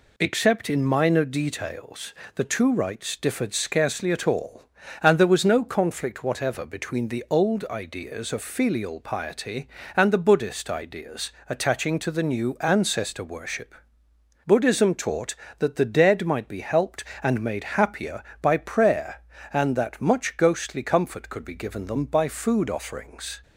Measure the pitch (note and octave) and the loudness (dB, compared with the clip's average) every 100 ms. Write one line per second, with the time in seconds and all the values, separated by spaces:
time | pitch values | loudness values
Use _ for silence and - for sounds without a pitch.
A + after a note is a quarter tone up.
0 | _ _ E3 - A3 A3+ - C#3+ C3+ C3+ | _ _ -4 2 2 2 0 0 2 4
1 | D#3+ E3 D3 C#3 D3 - E2 E2+ - - | 6 4 2 -2 -2 -4 -8 -10 -14 -16
2 | - - - - C3 - B3+ A3+ F#2+ A2 | -16 -16 -12 -6 -4 2 4 4 0 -4
3 | - - C#3+ - A2+ - - D#3+ D3+ - | -10 -4 -4 -2 -4 -4 -2 0 0 0
4 | F3+ E3+ - G2 - - _ _ - - | -2 0 0 0 -4 -16 _ _ -18 2
5 | D#3+ D#3+ F3+ F3+ F#3+ A#3+ - - F3+ - | 4 6 6 6 6 4 2 0 0 -2
6 | C3 - C3 A#2+ C3+ B2+ - G2 - B2 | -8 -6 -6 -2 -4 -4 -10 -10 -6 -4
7 | A#2 A#2+ - D#3 G#3 A3 - A#2 F2+ F2+ | -4 -6 0 2 2 0 -6 -8 -8 -10
8 | D2 - A2+ A2+ - - B3+ C3 G2 D#2+ | -10 -8 -6 -6 -6 -2 0 0 -4 -10
9 | - G2+ D#2 - - A2+ - - - - | -8 -6 -6 -10 -10 -10 -12 -18 -4 2
10 | G3 G3 F3 G3+ G#2+ - - E2 E2+ E2 | 2 4 4 4 4 -8 -6 -6 -6 -12
11 | - F#2 - - - C#3 C#3+ B2 D#3 D#3 | -14 -10 -12 -12 -10 -2 0 0 0 -2
12 | - D#3+ D#3+ A#2+ A#2+ C3+ C3+ G3+ F#3 - | -2 -2 -2 0 -2 -2 2 2 2 0
13 | G#2 - E2 E2 D#2+ - - - _ _ | -4 -8 -10 -10 -8 -10 -12 -20 _ _
14 | _ _ _ _ - A3+ B3+ G#3 G#3 F3 | _ _ _ _ 2 4 4 4 2 2
15 | - D#2 A#2+ - - - D3 - B2+ D3+ | -2 -4 -6 -12 -18 -2 -2 0 2 6
16 | F3 G3+ E3+ C3+ A2 G2 - D#3+ F#3+ - | 6 6 0 -2 -4 -12 0 0 0 -8
17 | - - C3+ A#2+ A2+ G#2 - - G#3 - | -16 -4 0 0 -2 -4 -4 0 0 0
18 | D#2 E2+ - - D3 D#3 - - A3 F#2 | -10 -10 -14 -2 2 2 0 4 4 4
19 | D2 - _ - - C#3+ C#3+ B2 A2+ - | -4 -14 _ -20 -4 0 2 0 -2 -2
20 | D3 B3+ - - E3 E3 - C#3 C3 E3+ | 0 0 -2 2 2 2 -6 -8 2 2
21 | F3 - - - - - G#2+ G#2 F#2 B2 | 2 -8 -12 -12 -12 -10 -8 -8 -4 -4
22 | C3+ D#3 D#3 - A3+ A#3 C#3+ D#2 - - | 0 0 0 -2 0 0 0 -4 -8 -12
23 | - - - - _ | -14 -16 -14 -14 _